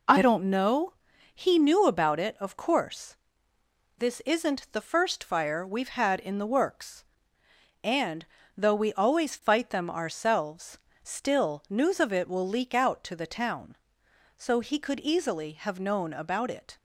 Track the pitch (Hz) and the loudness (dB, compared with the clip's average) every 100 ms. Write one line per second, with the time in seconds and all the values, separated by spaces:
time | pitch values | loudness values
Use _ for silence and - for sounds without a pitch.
0 | - 277 262 196 190 190 196 269 370 _ | 6 6 6 4 2 0 2 0 -2 _
1 | _ _ _ - 370 339 285 359 370 170 | _ _ _ -4 2 6 6 6 4 4
2 | 156 151 208 - 196 - - 320 147 - | 0 2 -2 -4 -10 -6 2 2 2 -10
3 | - - _ _ _ _ _ _ _ _ | -18 -20 _ _ _ _ _ _ _ _
4 | 240 - - 320 320 269 - 220 - 339 | -4 -4 -4 0 0 -4 -6 -8 -2 0
5 | 359 - - 170 151 160 190 220 262 - | 0 -4 -4 -2 0 -4 -4 -6 -6 0
6 | 208 190 - 202 208 269 170 _ - - | 0 0 -2 -6 0 0 0 _ -20 -20
7 | _ _ _ _ _ _ _ _ 202 277 | _ _ _ _ _ _ _ _ -2 0
8 | 214 160 - _ _ - 208 208 214 202 | -2 -6 -12 _ _ 0 2 2 0 2
9 | 214 320 311 - - 220 247 190 175 170 | 2 2 0 -2 2 2 2 -4 -4 -6
10 | 165 - 226 214 151 160 - - _ _ | -8 -2 0 2 0 -10 -20 -20 _ _
11 | - - 277 277 175 147 _ 208 320 370 | -16 -6 0 2 2 -2 _ 0 0 0
12 | 277 185 175 185 185 226 247 247 254 - | 0 0 -2 -4 -2 -2 -2 0 0 -2
13 | - 165 165 - 233 151 - - _ _ | -10 -10 -8 -6 -6 -6 -12 -20 _ _
14 | _ _ _ _ - 240 226 294 285 285 | _ _ _ _ -2 -2 0 -6 -4 -4
15 | 294 339 277 165 156 156 214 185 190 208 | 0 0 0 -4 -6 -8 -8 -4 -2 -2
16 | 165 - 160 190 247 - - - | -2 -8 -4 -4 -4 -8 -12 -20